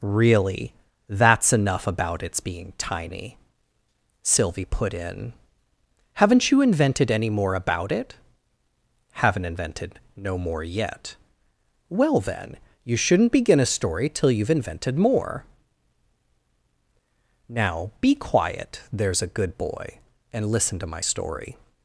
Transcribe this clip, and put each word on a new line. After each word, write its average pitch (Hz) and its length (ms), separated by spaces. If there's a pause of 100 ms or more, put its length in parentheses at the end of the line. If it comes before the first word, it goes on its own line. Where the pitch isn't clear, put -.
Really 104 720 (340)
that's 113 460
enough 101 320
about 87 380
its - 160
being 87 400
tiny!" 90 600 (840)
Sylvie 95 420
put 95 300
in." 92 400 (800)
Haven't 240 360
you 277 120
invented 143 500
any 110 160
more 101 260
about 90 380
it?"" 220 240 (1000)
Haven't 101 280
invented 85 560 (160)
no 98 220
more 82 260
yet."" 92 540 (720)
Well 240 320
then, 90 340 (280)
you 117 120
shouldn't 208 360
begin 233 260
a 127 80
story 92 420
till - 220
you've 107 220
invented 127 480
more! 208 460 (2000)
Now 98 420 (100)
be 269 140
quiet, - 680 (100)
there's 98 300
a 90 120
good 92 240
boy, - 400 (340)
and 107 140
listen 104 320
to 80 80
my 80 160
story." - 560 (300)